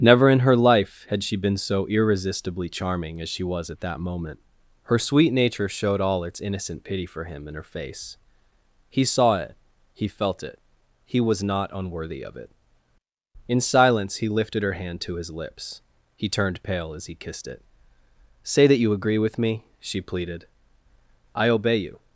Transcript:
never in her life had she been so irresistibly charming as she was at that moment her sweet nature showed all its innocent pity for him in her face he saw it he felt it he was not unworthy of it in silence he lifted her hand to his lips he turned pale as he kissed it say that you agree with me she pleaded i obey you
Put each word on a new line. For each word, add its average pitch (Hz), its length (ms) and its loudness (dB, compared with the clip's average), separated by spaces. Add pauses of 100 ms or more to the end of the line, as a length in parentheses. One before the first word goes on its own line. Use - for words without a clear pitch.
never 123 280 8
in 135 80 6
her 127 160 6
life 120 560 4
had 101 120 -2
she - 120 -4
been 98 220 0
so 98 280 -2
irresistibly 95 800 0
charming 85 540 -4
as 80 80 -8
she - 140 -6
was 87 260 -4
at 87 120 -12
that 85 180 -6
moment 87 400 -6 (460)
her 120 120 2
sweet 147 340 2
nature 123 380 0
showed 101 320 -2
all 95 220 0
its 90 180 -10
innocent 95 420 -8
pity 95 220 -6
for 82 200 -10
him 76 220 -12
in 76 60 -12
her 76 100 -12
face - 540 -12 (720)
he 131 160 0
saw 120 300 4
it 85 200 -8 (380)
he 107 140 -4
felt 98 340 -4
it - 160 -12 (480)
he - 140 0
was 110 240 2
not 98 280 -2
unworthy 82 520 -8
of 50 120 -14
it 60 140 -16 (1000)
in 123 140 2
silence 123 540 2
he 110 140 -4
lifted 107 340 -2
her 98 100 -2
hand 87 280 -8
to 90 160 -8
his 85 120 -8
lips - 520 -12 (340)
he 107 140 -6
turned 98 340 -2
pale 85 320 -6
as 78 100 -14
he 82 80 -14
kissed - 340 -14
it 64 140 -14 (840)
say - 220 4
that 139 140 6
you 113 120 2
agree 107 280 0
with 110 180 0
me 113 260 -2 (160)
she - 220 -6
pleaded 87 460 -8 (880)
i 110 140 2
obey 117 260 2
you 85 260 -6 (140)